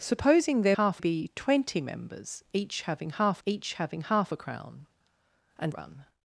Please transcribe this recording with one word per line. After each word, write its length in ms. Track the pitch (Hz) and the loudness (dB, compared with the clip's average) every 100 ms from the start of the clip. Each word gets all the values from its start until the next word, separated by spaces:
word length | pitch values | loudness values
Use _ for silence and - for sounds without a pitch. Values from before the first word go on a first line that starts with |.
Supposing 600 | - 240 277 330 311 262 | -2 2 6 6 6 4
there 120 | 196 | 4
half 300 | 196 208 - | 6 4 2
be 340 | 170 165 - - | 0 0 -4 -4
twenty 440 | - 277 262 175 | 2 2 2 -2
members, 640 | 135 - 175 - - - _ | -4 -8 -10 -10 -12 -14 _
each 300 | 196 202 - | -4 -2 -6
having 280 | - 156 160 | -4 -4 -4
half 300 | - 208 180 | 0 0 2
each 300 | - 208 - | -2 -4 -6
having 280 | - 160 165 | -4 -4 -4
half 300 | 151 - 180 | 0 2 2
a 60 | 156 | -4
crown; 520 | - 120 - 123 143 _ _ _ _ _ _ - | -8 -10 -12 -16 -20 _ _ _ _ _ _ -6
and 160 | 156 | -6
run. 360 | 147 69 139 135 _ | -6 -14 -18 -20 _